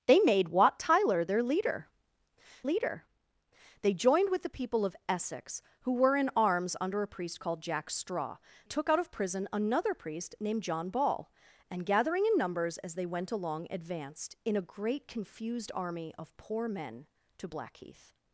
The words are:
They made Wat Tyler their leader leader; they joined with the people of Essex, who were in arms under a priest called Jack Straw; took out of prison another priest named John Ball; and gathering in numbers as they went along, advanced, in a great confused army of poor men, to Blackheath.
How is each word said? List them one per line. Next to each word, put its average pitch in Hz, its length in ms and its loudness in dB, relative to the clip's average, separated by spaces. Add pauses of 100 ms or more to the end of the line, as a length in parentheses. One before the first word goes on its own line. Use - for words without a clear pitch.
They 294 120 8
made 196 300 6
Wat 185 300 6
Tyler 311 440 4
their 196 200 2
leader 262 440 -2 (760)
leader; 294 420 -2 (760)
they 202 120 4
joined 302 380 4
with 359 100 0
the - 160 -8
people 233 260 0
of 190 120 -2 (120)
Essex, - 540 -6 (200)
who 254 120 -2
were 262 220 4
in 277 200 2
arms 180 440 2
under 190 240 -2
a 196 40 -4
priest - 320 -8
called 165 220 -4
Jack 156 280 -4
Straw; 151 480 -6 (260)
took - 260 -2
out 320 120 4
of 339 100 -6
prison 190 400 -4
another 226 420 0
priest - 460 -8
named 214 240 -2
John 170 280 -4
Ball; 208 380 0 (400)
and 180 160 -6
gathering 269 400 2
in 440 120 4
numbers 170 400 0
as 165 180 -10
they 180 120 -4
went 180 260 -4
along, 170 380 -4
advanced, 160 760 -8
in 214 100 0
a 202 60 2
great 214 480 -6
confused 226 680 -8
army 170 420 -4
of - 200 -14
poor 226 320 -4
men, 147 380 -6 (320)
to 180 100 -8
Blackheath. - 640 -12 (200)